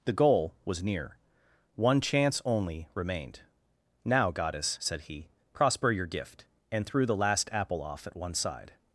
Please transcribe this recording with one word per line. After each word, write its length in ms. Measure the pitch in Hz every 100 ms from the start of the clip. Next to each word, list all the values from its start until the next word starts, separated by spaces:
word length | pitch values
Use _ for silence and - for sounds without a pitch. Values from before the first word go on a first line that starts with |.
The 80 | -
goal 400 | 104 147 107 80 -
was 160 | - 87
near; 360 | 98 95 67 - _ _ _ _ _
one 260 | - 117 139
chance 400 | - 143 143 -
only 440 | - 110 92 80 80
remained. 460 | - 87 90 64 - - _ _ _ _ _
"Now, 260 | 113 127 98
goddess," 480 | 82 80 73 73 -
said 240 | - 80
he, 260 | - 76 78 _ _
"prosper 360 | - 139 - 127
your 160 | 101 87
gift!" 400 | 82 - - - _ _
and 160 | 110 104
threw 200 | 139 123
the 100 | 98
last 320 | 101 104 -
apple 300 | 107 98 85
off 240 | 73 73 -
at 100 | -
one 180 | 87
side. 400 | 85 95 64 50 - _